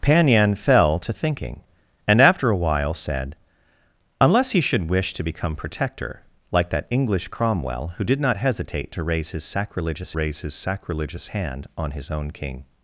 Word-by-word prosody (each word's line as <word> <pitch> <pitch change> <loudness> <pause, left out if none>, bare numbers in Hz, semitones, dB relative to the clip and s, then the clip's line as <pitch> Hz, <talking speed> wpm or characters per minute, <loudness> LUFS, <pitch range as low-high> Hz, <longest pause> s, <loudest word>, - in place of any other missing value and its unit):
Pan 155 +2 +5
Yan 105 -5 +5
fell 75 -4 +5
to 100 +6 -5
thinking, 140 - -5 0.5
and 105 +2 +6
after 140 -3 +7
a 105 - +2
while 80 -2 -1
said, 75 -3 -2 0.8
"Unless 245 - +5
he 190 - +4
should 95 - 0
wish 95 +1 0
to - - -5
become 80 0 -5
protector, - - -6 0.3
like 85 0 +1
that - - -3
English 120 -8 0
Cromwell 85 - -3
who - - -2
did 135 +3 +1
not 130 -6 +1
hesitate 125 +1 -3
to - - -6
raise 80 -1 -1
his 80 - -3
sacrilegious 85 -6 -2
raise 80 -1 -2
his 75 - -5
sacrilegious 85 -5 -3
hand 75 -10 -6
on 80 -3 -5
his 70 -1 -8
own 75 -1 -5
king." 65 -2 -9
85 Hz, 175 wpm, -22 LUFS, 75-115 Hz, 0.8 s, after